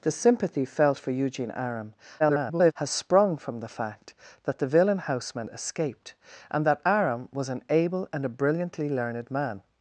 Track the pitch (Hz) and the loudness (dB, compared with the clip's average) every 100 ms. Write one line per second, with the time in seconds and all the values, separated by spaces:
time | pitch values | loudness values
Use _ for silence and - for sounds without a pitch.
0 | 156 - 240 240 185 - 131 - 147 139 | -2 2 2 2 -2 -2 -4 2 2 2
1 | - 131 135 131 117 - 123 117 110 _ | -4 -2 -4 -4 -8 -6 -6 -6 -10 _
2 | - - 151 147 123 165 175 - 143 - | -20 2 2 4 0 4 2 2 -6 -6
3 | - 185 202 151 - 117 110 - 110 107 | 4 4 4 0 -6 -10 -10 -6 -8 -8
4 | - _ - - - 131 135 156 196 190 | -20 _ -20 -8 -6 -2 4 4 4 0
5 | - 127 - 123 110 113 - - 151 - | -2 -4 -4 -10 -10 -10 -10 -4 -4 -6
6 | - _ - - - 151 151 143 180 208 | -20 _ -20 -20 -6 0 0 2 2 2
7 | 170 120 123 135 131 127 - 156 170 185 | 2 -2 -6 -6 -4 -6 0 2 2 -2
8 | 190 151 135 120 139 165 175 - 147 135 | -4 -4 -6 0 0 0 -4 -4 -4 -2
9 | 117 117 117 131 139 98 _ _ | -2 -6 -6 -4 -4 -6 _ _